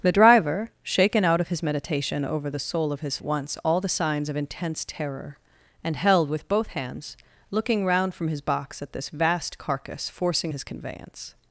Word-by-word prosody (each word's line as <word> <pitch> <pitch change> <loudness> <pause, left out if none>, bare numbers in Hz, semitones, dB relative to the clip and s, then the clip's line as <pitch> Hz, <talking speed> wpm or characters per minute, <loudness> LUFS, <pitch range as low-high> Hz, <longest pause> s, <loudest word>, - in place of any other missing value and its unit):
The 180 - +5
driver, 215 -1 +7
shaken 205 +3 +3
out 170 0 +4
of 175 - -4
his 175 -3 -2
meditation 145 -2 -2
over 145 0 -3
the 145 0 -5
sole 155 +2 -1
of 145 - -5
his 145 -3 -3
once 150 -1 -3
all 165 +2 +3
the 195 - -3
signs 150 -4 0
of 145 - -5
intense 155 +2 -4
terror, 145 -1 -7 0.5
and 165 -2 -2
held 180 -5 +4
with 155 0 -4
both 215 +2 +1
hands, 135 +3 -7 0.3
looking 215 -1 0
round 185 0 +2
from 165 - -4
his 150 -2 -4
box 140 0 -3
at 145 - -9
this 135 - -6
vast 165 +2 0
carcass 140 -2 -5
forcing 175 -3 -1
his 140 -4 -6
conveyance. - - -11
160 Hz, 190 wpm, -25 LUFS, 145-180 Hz, 0.5 s, driver